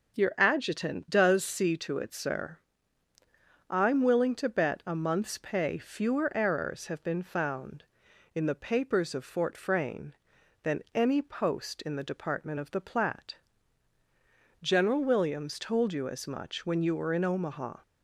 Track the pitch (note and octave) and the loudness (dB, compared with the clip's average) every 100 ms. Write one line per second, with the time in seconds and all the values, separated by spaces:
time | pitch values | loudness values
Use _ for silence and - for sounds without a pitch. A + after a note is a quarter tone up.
0 | _ - F#3+ - G3 D4 A3 D#3+ E3+ - | _ 0 0 4 4 4 -2 -4 -4 -6
1 | - G3+ F#3 F#3+ - - F#3 E3 - C#3 | 2 6 6 6 2 0 0 0 -4 -6
2 | - - C#3+ - - D#3+ _ _ _ _ | -6 -6 -4 -4 -6 -14 _ _ _ _
3 | _ _ _ _ _ _ _ F#3 G#3 C#4 | _ _ _ _ _ _ _ 2 4 6
4 | B3+ A#3+ B3+ A#3+ C4 G#3+ D#3 - - E3 | 6 6 4 0 0 2 2 0 -4 -2
5 | D#3+ E3+ G#3+ - - G3 D3+ D#3 - - | 2 0 0 -8 -4 -2 0 -2 -10 -2
6 | G#3+ C4+ D#4 G#3+ G#3 D3 D2+ - - D#3+ | 0 2 0 0 0 0 -2 -6 -8 -6
7 | - E3+ F#3 F3 D3+ C3 C3+ D3 - _ | -2 -4 -2 -2 -2 -4 -10 -16 -20 _
8 | _ - _ E3 D#3 C#3 - A#3 C4+ G3+ | _ -20 _ -2 -2 -2 -2 -2 2 0
9 | E3 C3+ - F3 E3+ - - F#3+ C3 - | 0 -6 -6 -2 -2 -2 0 0 0 -6
10 | D3 - _ _ _ _ D#3 D3 - A3+ | -14 -18 _ _ _ _ -4 -4 -2 0
11 | A#3+ C#4+ C#4+ - F#3 - - - D#3 C#3+ | 2 2 -2 -2 -2 -2 -8 -10 -6 -6
12 | C#3 C#3 - D3 D#3 D3 C#3+ F#3+ - A#3 | -6 -8 -4 -4 -4 -8 -6 -6 -4 -2
13 | F#3+ - - - _ _ _ _ _ _ | -2 -4 -14 -20 _ _ _ _ _ _
14 | _ _ _ _ _ _ D#3+ F#3 G3 C#4 | _ _ _ _ _ _ 2 4 4 2
15 | C4+ A#3 E3 D3 D3 - - A3+ A#3 D#3 | 2 2 2 -2 -8 -10 -2 0 0 -2
16 | C3 - - C3+ - - F3 E3+ E3 D#3 | -4 -6 -8 -8 -8 -8 -2 0 2 0
17 | D#3+ E3 F3+ F#3 E3 C#3+ A#2+ - _ _ | 0 0 0 0 -2 -4 -8 -8 _ _